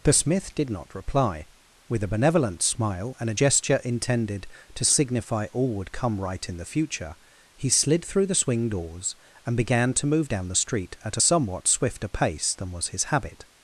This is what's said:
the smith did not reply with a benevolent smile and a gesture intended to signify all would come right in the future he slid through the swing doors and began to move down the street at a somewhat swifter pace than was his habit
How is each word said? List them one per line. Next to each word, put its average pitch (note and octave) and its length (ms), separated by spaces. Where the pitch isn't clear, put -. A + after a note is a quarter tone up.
the D3 100
smith - 420
did C#3 160
not E2+ 240
reply F#2+ 500
with A2+ 140
a G2+ 60
benevolent A2+ 560
smile G#2+ 560
and A2+ 100
a A2 60
gesture C3+ 500
intended A#2 640
to A#2+ 100
signify A#2+ 640
all B2 240
would F#2+ 160
come A2 300
right F#2 260
in F2+ 80
the E2+ 100
future D3 520
he C3 120
slid D#3+ 360
through G3 220
the F#3 80
swing A#2 340
doors F2 480
and A#2+ 120
began B2 380
to - 120
move D3+ 240
down F#2 200
the F2+ 60
street - 480
at - 140
a A2+ 40
somewhat A#2 480
swifter - 400
pace - 480
than F2+ 160
was F2 160
his - 160
habit - 400